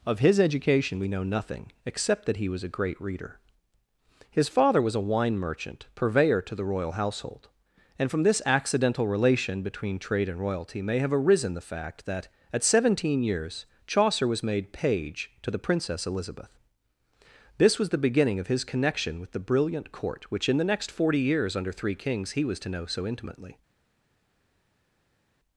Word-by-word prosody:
Of 115 -3 -1
his 195 +8 +6
education 140 - +3
we 95 - -2
know 100 -1 -3
nothing, 100 +2 -5
except - - 0
that - - -1
he 105 -3 -3
was 90 0 -5
a 90 - -9
great 95 -4 -2
reader. 95 -2 -9 0.9
His 150 -1 +2
father 270 - +5
was 115 -1 -1
a 105 -3 -1
wine 110 +1 +1
merchant, 85 -4 -7
purveyor 125 0 +4
to 110 - -10
the 100 -2 -5
royal 95 -4 -3
household, 105 +1 -6 0.5
and 135 -1 0
from 155 +2 0
this 215 +3 +4
accidental 130 -3 +2
relation 105 -2 +2
between 100 0 -5
trade 100 -1 -1
and 85 0 -9
royalty 95 0 -5
may 110 +6 -1
have 140 +1 0
arisen 140 - +4
the 85 - -9
fact 80 +2 -10
that 95 -2 -6 0.2
at - - -1
seventeen 195 - +4
years 80 -7 -4 0.2
Chaucer 205 - +3
was 115 -1 -1
made 100 -2 -3
page 75 -4 -2
to - - -4
the - - -3
Princess 170 - -2
Elizabeth. 90 -1 -8 1.0
This 220 - +6
was 210 -5 0
the 170 - +1
beginning 135 -5 +3
of 95 - -5
his 125 +3 0
connection 130 - -1
with 90 0 -14
the 95 - -5
brilliant 145 - 0
court, - - -8
which - - -1
in 130 +2 +4
the 160 - +2
next 205 +2 -1
forty 160 -3 +2
years, 130 -8 +1
under 95 -1 -3
three 100 +1 -4
kings, 105 -7 -4
he 145 - 0
was - - -4
to - - -9
know 90 -2 -6
so 90 +2 -4
intimately. 110 -5 -10
110 Hz, 180 wpm, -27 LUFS, 95-140 Hz, 1.0 s, his